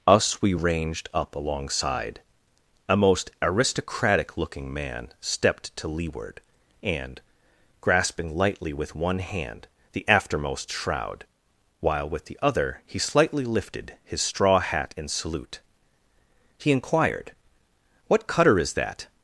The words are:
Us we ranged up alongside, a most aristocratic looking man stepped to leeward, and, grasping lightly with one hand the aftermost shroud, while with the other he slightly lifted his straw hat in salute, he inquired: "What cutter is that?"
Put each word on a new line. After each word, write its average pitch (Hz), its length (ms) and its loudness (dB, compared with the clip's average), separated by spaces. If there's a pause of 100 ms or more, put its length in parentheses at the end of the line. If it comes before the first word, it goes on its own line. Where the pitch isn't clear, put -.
Us - 340 4
we 98 140 2
ranged 80 600 -2
up 80 220 -4
alongside, 73 840 -4 (640)
a 92 80 4
most 98 360 4 (100)
aristocratic 95 960 0
looking 69 340 -6
man 65 380 -8 (100)
stepped - 560 -2
to - 140 -8
leeward, 71 500 -8 (420)
and, 65 380 -4 (640)
grasping 90 520 0
lightly 90 380 0
with 73 240 -8
one 92 240 0
hand 76 480 -8 (240)
the - 160 -6
aftermost 76 640 2
shroud, 55 540 -4 (560)
while 76 260 0
with 78 180 -6
the - 160 -16
other 82 440 0
he - 120 -10
slightly 147 460 2
lifted - 520 -4 (100)
his - 160 -6
straw 95 380 4
hat 76 360 -2
in 76 140 -10
salute, - 500 -6 (960)
he - 160 0
inquired: 135 640 0 (720)
"What - 200 2
cutter 160 300 6
is 76 160 0
that?" - 340 -6 (160)